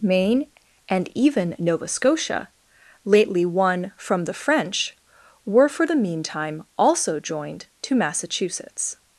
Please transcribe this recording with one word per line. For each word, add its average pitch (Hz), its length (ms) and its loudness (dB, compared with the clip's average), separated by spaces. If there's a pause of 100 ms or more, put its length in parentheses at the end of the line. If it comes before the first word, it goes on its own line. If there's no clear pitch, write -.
Maine 208 460 2 (420)
and 185 260 0
even 233 420 2
Nova 165 300 0
Scotia, - 640 -2 (560)
lately 196 400 4
won 180 520 0
from 180 280 -2
the - 80 -6
French, 196 640 -2 (500)
were 247 240 6
for 330 160 0
the 330 120 0
meantime 160 680 -4 (140)
also 214 420 2
joined 151 460 -10 (160)
to - 120 -2
Massachusetts. - 1000 -4 (220)